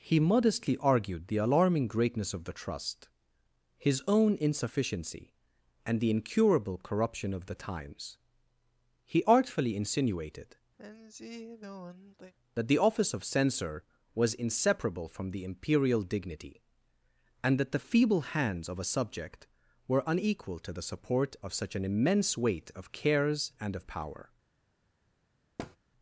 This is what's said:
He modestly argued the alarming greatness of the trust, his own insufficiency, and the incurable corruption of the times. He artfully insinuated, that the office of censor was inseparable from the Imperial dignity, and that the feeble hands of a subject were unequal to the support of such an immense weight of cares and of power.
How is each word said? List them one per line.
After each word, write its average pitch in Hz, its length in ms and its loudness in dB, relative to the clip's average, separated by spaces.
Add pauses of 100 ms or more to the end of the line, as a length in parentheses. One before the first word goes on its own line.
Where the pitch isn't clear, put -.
He 160 160 2
modestly 196 580 2
argued 98 500 0
the 107 100 0
alarming 143 500 4
greatness 110 460 0
of 85 120 -8
the 87 80 -8
trust, - 560 -10 (680)
his 135 300 0
own 214 280 4
insufficiency, - 1000 -4 (500)
and 113 160 0
the 117 80 4
incurable 110 720 2
corruption 104 560 -2
of 90 100 -8
the 92 80 -10
times. 76 640 -10 (880)
He - 200 0
artfully 202 500 4
insinuated, 101 840 -4 (2000)
that 117 140 -4
the 139 100 4
office 208 360 2
of 98 100 -6
censor 101 600 0 (300)
was 113 200 2
inseparable 110 720 -2
from 95 240 -6
the 95 140 -6
Imperial 123 560 2
dignity, 90 580 -6 (840)
and 131 160 2
that 135 140 -2
the 143 80 0
feeble 214 560 4
hands 101 320 0
of 90 100 -6
a 92 120 -4
subject - 580 -6 (400)
were 131 180 2
unequal 170 540 -2
to - 140 -8
the 85 140 -8
support 127 540 -2
of 98 120 -8
such - 220 -6
an 95 100 -2
immense 139 500 2
weight 113 400 0
of - 160 -12
cares 147 680 0
and 104 160 -6
of 87 140 -8
power. - 440 -10 (1700)